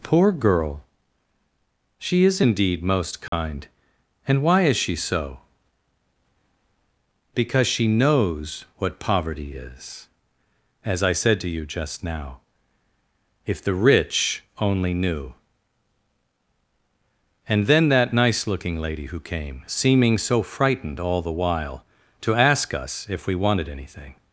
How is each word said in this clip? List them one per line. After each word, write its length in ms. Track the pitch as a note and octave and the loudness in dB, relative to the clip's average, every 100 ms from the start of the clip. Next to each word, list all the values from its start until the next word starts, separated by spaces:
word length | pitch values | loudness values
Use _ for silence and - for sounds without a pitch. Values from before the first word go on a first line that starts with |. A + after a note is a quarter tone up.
"Poor 280 | - D#3+ G3 | 2 4 4
girl! 540 | F3 A2 F2 D#2 C#2+ - _ _ _ _ _ _ _ _ _ _ _ | 4 2 2 0 -6 -16 _ _ _ _ _ _ _ _ _ _ _
she 240 | - F3+ | 0 4
is 160 | F#3 F#3 | 4 6
indeed 440 | C3+ G2 G2 E2+ | 2 4 0 0
most 380 | F#2 F#2+ F2 - | 0 0 0 -8
kind, 460 | - E2+ D#2+ D2 - _ _ _ _ _ - | -6 -4 -4 -6 -12 _ _ _ _ _ 0
and 140 | C3+ | 2
why 220 | D3+ F#3 | 4 4
is 140 | E3+ A#2+ | 4 2
she 180 | - | -2
so? 460 | E2 - F2 C#2+ C2 _ _ _ _ _ _ _ _ _ _ _ _ _ _ _ _ _ _ _ | -4 -2 -4 -4 -12 _ _ _ _ _ _ _ _ _ _ _ _ _ _ _ _ _ _ _
Because 320 | - A#2 C3+ A#2+ | -4 0 0 0
she 200 | - A2 | 0 2
knows 800 | A2 C#3 D3 F#2+ D2+ D#2+ - - _ | 4 4 4 2 -2 -8 -12 -18 _
what 240 | F#2 - | -6 -4
poverty 540 | - F#2+ E2 D2+ C#2+ | 0 0 0 -8 -8
is. 520 | C2 B1+ B1+ - - - _ _ _ _ _ _ _ | -12 -14 -16 -18 -18 -20 _ _ _ _ _ _ _
As 180 | A2 F2+ | -6 0
I 100 | F#2+ | 0
said 280 | F2 A#2 G2+ | 2 2 2
to 80 | F2+ | 0
you 160 | E2 | -6
just 380 | D#2 F2 D#2 - | -6 -6 -8 -8
now, 360 | E2+ D#2+ C#2+ D2 _ _ _ _ _ _ _ _ _ _ | -8 -8 -10 -16 _ _ _ _ _ _ _ _ _ _
if 180 | - G2 | -6 -4
the 120 | - | -2
rich 680 | F#2 A#2+ A2+ D2+ - - - _ - | 4 6 6 4 -4 -4 -6 _ -2
only 340 | G#2 F#2+ F2+ | 0 2 0
knew" 420 | F2 F#2 D#2 C#2 - _ _ _ _ _ _ _ _ _ _ _ _ _ _ _ _ _ _ _ _ - | 0 -2 -2 -8 -14 _ _ _ _ _ _ _ _ _ _ _ _ _ _ _ _ _ _ _ _ -2
"And 180 | G#2 G#2 | 0 4
then 220 | D#3 D#3+ | 4 4
that 240 | C3 B2 | 2 2
nice 340 | A#2+ B2 A2 - | 2 2 2 -2
looking 320 | F#2+ F2+ E2 | -4 -4 -4
lady 280 | D#2+ D2+ C#2 | -4 -6 -8
who 120 | F2 | -10
came, 440 | - E2 D2 C2 - | -8 -8 -8 -12 -10
seeming 500 | - C3 C3 A#2+ A2 | -2 2 4 4 2
so 260 | - B2 | 0 -2
frightened 580 | F#2+ - C3+ A#2 D2+ C#2+ | -2 -2 0 0 -6 -6
all 200 | F2 F2+ | -2 -2
the 180 | E2+ E2 | -2 -2
while, 460 | F2+ E2 C#2+ C2 _ _ _ _ | 0 -2 -4 -10 _ _ _ _
to 140 | - | -2
ask 380 | A2+ C3+ C#3 - | 4 4 2 -2
us 320 | D2 C2 - - | -6 -8 -12 -8
if 180 | F#2 - | -6 -4
we 80 | |
wanted 320 | F2+ G#2 G2 D2 | 0 0 0 -2
anything. 480 | C#2 C#2 - C#2+ - _ | -10 -14 -16 -18 -20 _